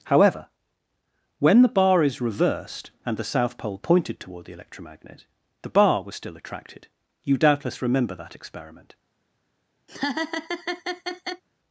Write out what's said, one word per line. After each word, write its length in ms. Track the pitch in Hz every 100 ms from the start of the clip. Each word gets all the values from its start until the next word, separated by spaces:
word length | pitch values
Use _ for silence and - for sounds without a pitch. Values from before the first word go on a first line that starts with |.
However, 420 | - 143 196 - - _ _ _ _ _ _ _ _ _
when 220 | 143 220
the 60 | 247
bar 360 | 202 190 185
is 180 | 147 117
reversed 720 | 120 104 165 85 85 - - _
and 120 | 120 110
the 60 |
south 340 | 110 135 123 -
pole 200 | 110 98
pointed 420 | - 180 165 -
toward 260 | - 90
the 80 | 87
electromagnet, 720 | 87 - - 80 78 - 80 _ _ _ _
the 80 | 123
bar 340 | 196 202 110
was 120 | 92
still 220 | - - 82
attracted. 520 | - 95 - - - _ _ _
You 140 | 143 131
doubtless 440 | 151 143 127 -
remember 340 | 123 131 113 90
that 200 | 82
experiment." 600 | - - 87 78 80 _ - _ _ _ _ _ _ _ _ _ - 285 254 320 320 320 349 349 349 359 359 359 359 - 359 _ _ _